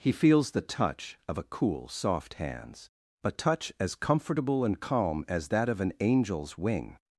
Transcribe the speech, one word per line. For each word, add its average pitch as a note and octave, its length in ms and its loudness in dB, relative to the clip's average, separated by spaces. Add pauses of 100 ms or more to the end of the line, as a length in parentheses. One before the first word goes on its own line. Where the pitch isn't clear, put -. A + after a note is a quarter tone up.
He C3 80 4
feels D3+ 380 6
the - 120 0
touch - 680 -4
of E2 80 -4
a E2 60 -4
cool, D2+ 440 -2
soft - 540 -4
hands, A#1+ 480 -10 (340)
a G#2 80 -2
touch - 480 -4
as F#2 160 -2
comfortable C#3+ 680 0
and G#2 160 0
calm E2+ 480 0
as E2 200 -2
that A2+ 200 2
of G2+ 140 -2
an F#2+ 180 0
angel's G2+ 560 2
wing. E2 400 -4 (220)